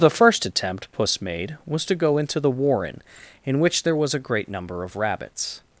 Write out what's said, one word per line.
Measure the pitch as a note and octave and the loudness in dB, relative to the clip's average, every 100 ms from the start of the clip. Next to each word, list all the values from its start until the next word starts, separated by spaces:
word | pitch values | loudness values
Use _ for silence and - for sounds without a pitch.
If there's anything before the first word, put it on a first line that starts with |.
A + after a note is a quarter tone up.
The | D#3 | 4
first | - A#3 - - | 8 6 6 -4
attempt | - F#2+ F#2 - - | -4 -4 -6 -8 -2
Puss | G#2+ - | -2 -2
made | F#2+ E2+ F#2+ D3+ - | -4 -6 -8 -10 -6
was | D#3 | -6
to | - | -2
go | F3+ D#3+ D3 | 0 2 2
into | D3 D#3 | 0 0
the | C#3+ | 0
warren, | B2+ C#3+ A#2 E2+ - - - - - | 2 2 2 -2 -10 -20 -20 -20 -10
in | - C3+ | -2 2
which | E3+ - | 2 2
there | E3 | 0
was | D#3 D3 | 0 0
a | D3 | -2
great | C3 A2 - | -2 -2 -2
number | G2 F2+ F2+ | -8 -8 -8
of | F2+ | -8
rabbits. | G2 G#2+ F#2 - - - - _ _ | -4 -2 -2 -8 -10 -10 -10 _ _